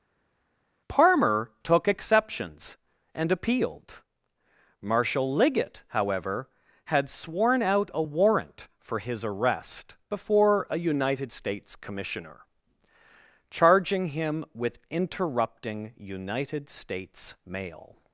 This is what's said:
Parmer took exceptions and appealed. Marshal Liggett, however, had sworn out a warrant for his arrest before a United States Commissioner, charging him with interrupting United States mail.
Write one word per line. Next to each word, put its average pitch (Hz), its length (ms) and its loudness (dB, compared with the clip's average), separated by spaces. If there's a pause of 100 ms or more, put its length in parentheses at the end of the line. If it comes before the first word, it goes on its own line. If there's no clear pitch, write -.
(880)
Parmer 208 640 4 (100)
took 170 260 4
exceptions - 880 -2 (360)
and 160 180 0
appealed. - 720 -2 (760)
Marshal 120 520 0
Liggett, 240 560 0
however, 101 600 -2 (380)
had 139 220 0
sworn 226 540 -2
out 202 320 0
a 160 80 -2
warrant 156 680 0 (120)
for - 180 -6
his 117 260 -6
arrest 104 720 -2 (120)
before 208 600 2
a - 80 -2
United 139 540 0
States - 460 -8
Commissioner, 92 720 -10 (1040)
charging 185 560 4
him 156 380 -4 (100)
with 117 240 -4 (120)
interrupting 120 1040 -4
United 104 760 -6
States - 640 -10 (100)
mail. 90 560 -12 (140)